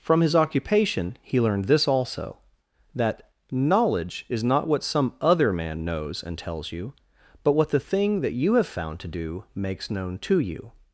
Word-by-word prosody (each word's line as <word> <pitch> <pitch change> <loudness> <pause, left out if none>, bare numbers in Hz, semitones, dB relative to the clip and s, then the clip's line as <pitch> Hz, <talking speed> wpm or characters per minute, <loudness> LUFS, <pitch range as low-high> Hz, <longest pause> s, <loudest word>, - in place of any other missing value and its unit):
From 160 0 +4
his 165 0 +3
Occupation, 155 - +2
he 130 - 0
learned 105 -4 +1
this 150 +4 +5
also: 130 -3 -1 0.5
that - - -2 0.2
Knowledge 135 - +1
is 115 -3 -3
not 130 +4 +2
what 150 -3 +1
some 145 -6 0
other 160 - +5
man 80 -1 -5
knows 80 -3 -5
and 85 -1 -8
tells 80 -1 -7
you 90 +11 -8 0.5
but 145 - +5
what 155 +1 +3
the 145 - +3
thing 200 +6 0
that - - -2
you 165 - +2
have 240 -4 +5
found 80 -1 -7
to 95 - -10
do 85 +3 -7
makes 95 +1 -5
known 95 -3 -5
to 190 - +2
you. 90 - -6
125 Hz, 180 wpm, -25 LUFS, -, 0.5 s, this